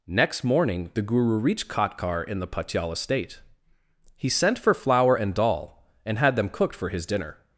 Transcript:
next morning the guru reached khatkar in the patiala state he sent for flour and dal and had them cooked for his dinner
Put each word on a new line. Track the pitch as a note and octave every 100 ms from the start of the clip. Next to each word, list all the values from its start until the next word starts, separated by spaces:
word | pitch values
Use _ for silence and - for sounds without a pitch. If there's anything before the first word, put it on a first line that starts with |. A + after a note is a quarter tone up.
| -
next | G2+ D#3+ -
morning | B2+ C#3 D3+ F2+ F2
the | A#2
guru | G#2 A#2+ A#2+ A2
reached | B2 A3 -
khatkar | - G2+ - F2+ E2+
in | - G2
the | F2
patiala | - - G2 E2+ E2
state | - C3+ F2 - - _ _ _ _ _ -
he | _ C3
sent | - F3+ B3
for | -
flour | - C3 B2+ B2+ A#2+
and | G#2
dal | F#2 A2+ D#2+ - - _ _
and | A2 G#2+
had | C#3 A#2+
them | G2+
cooked | - G3
for | - F#2
his | F#2
dinner | E2 G2+ D#2 - _